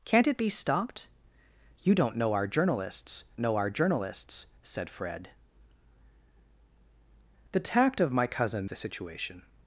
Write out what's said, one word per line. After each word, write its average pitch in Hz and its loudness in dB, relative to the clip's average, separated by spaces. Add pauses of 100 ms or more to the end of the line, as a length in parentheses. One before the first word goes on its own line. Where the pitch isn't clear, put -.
"Can't 233 6
it 294 0
be 226 0
stopped?" - -2 (720)
"You 196 4
don't 127 2
know 113 2
our 101 2
journalists 120 0 (160)
know 113 2
our 101 0
journalists," 117 -2 (160)
said - -6
Fred. 85 -10 (2250)
The 185 2
tact 262 2
of 151 4
my 123 2
cousin 104 -2
The - -8
situation. 90 -8 (220)